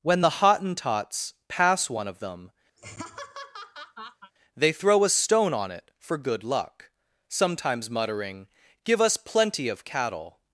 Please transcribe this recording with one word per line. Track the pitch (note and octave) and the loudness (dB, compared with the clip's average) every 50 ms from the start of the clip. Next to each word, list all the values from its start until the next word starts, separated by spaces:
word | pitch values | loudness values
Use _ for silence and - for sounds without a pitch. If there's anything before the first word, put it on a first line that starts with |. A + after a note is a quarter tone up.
| _ | _
When | D#3 F3+ F3+ | 2 4 6
the | F3 D#3+ - - | 4 4 4 6
Hottentots | G3+ G3 G#3 - F#3+ F#3+ F3 - - C3+ A2 G#2 G2+ _ - - - - _ _ _ _ | 6 6 6 4 0 -4 -6 -4 -2 -2 -2 -2 -2 _ -8 -8 -8 -10 _ _ _ _
pass | - - F3+ F3+ F#3+ F#3 - - | 0 2 4 4 4 2 -2 -4
one | B2 A2 G#2 | -4 -6 -6
of | G2 F2+ _ | -6 -8 _
them, | G#2 F#2+ F2+ F2 F2+ F2+ _ _ _ _ _ _ - - - - E4 E4+ - - C#5 C5+ - C#5 C#5 C5+ _ G4+ A4+ - _ D4 D4+ - _ A3+ A3 A#3 _ _ G3+ F#3+ _ _ _ _ _ | -10 -10 -10 -12 -16 -20 _ _ _ _ _ _ -20 -20 -16 -16 -16 -16 -14 -16 -16 -14 -14 -16 -16 -16 _ -18 -18 -18 _ -20 -20 -18 _ -18 -18 -18 _ _ -20 -20 _ _ _ _ _
they | B2+ C#3+ D#3+ | 0 0 0
throw | D#3 - F#3 G3 G#3 G3+ | 0 2 2 4 4 6
a | G3+ F#3 | 4 2
stone | - - - - G#3+ A3 G#3+ F3+ C#3+ | 2 0 2 2 4 4 4 2 0
on | G#2+ G2 F#2+ | -2 -4 -6
it | F2+ E2+ _ _ _ _ | -8 -12 _ _ _ _
for | - - E3+ D3+ | -6 -6 -6 -4
good | C3 C3 A2+ G2 | -2 -4 -4 -4
luck, | G#2 A#2 C3+ A#2+ - - _ _ - _ _ _ _ _ _ _ _ | -2 -2 -2 -2 -4 -6 _ _ -20 _ _ _ _ _ _ _ _
sometimes | _ - - G3 F3 E3+ - - C#3+ B2 A#2 A2 A2 | _ -2 0 0 0 0 -2 -2 -4 -4 -4 -6 -6
muttering, | A#2 A2+ A2 A2 G#2+ G#2 G2+ G2 F#2+ F#2+ G2 _ _ _ _ _ _ _ _ | -4 -4 -2 -2 -4 -6 -6 -8 -10 -14 -18 _ _ _ _ _ _ _ _
"Give | A3+ A3+ G#3 | 0 2 4
us | A3+ A3 - | 4 2 2
plenty | - _ - - A3 A3 G#3+ - - C3+ A#2 | -2 _ 0 2 2 2 2 0 -4 -4 -4
of | G2+ - | -4 -6
cattle." | - - - C#3 B2 A2+ F#2+ D#2+ D#2+ E2+ _ _ _ _ | -10 -6 -4 -4 -2 -2 -6 -8 -12 -14 _ _ _ _